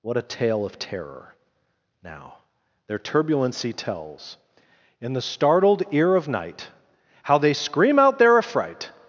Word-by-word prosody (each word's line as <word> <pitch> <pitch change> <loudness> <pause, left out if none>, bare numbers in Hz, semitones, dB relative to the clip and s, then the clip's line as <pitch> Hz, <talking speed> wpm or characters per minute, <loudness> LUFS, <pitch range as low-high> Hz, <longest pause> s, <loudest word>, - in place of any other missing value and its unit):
What 120 +2 -6
a 120 - -3
tale 115 -5 -3
of 100 - -13
terror, - - -12 0.7
now, - - -19 0.5
their 105 - -6
turbulency 135 -3 -2
tells! 80 -7 -11 0.6
In 120 +3 -9
the 130 - -4
startled 180 +10 +2
ear 165 +6 +2
of 175 -5 -1
night 85 - -8 0.5
How 145 +1 +3
they 150 0 +2
scream 145 - +1
out 270 0 +5
their 235 -1 +7
affright! 235 +1 -5
145 Hz, 140 wpm, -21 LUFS, 120-185 Hz, 0.7 s, their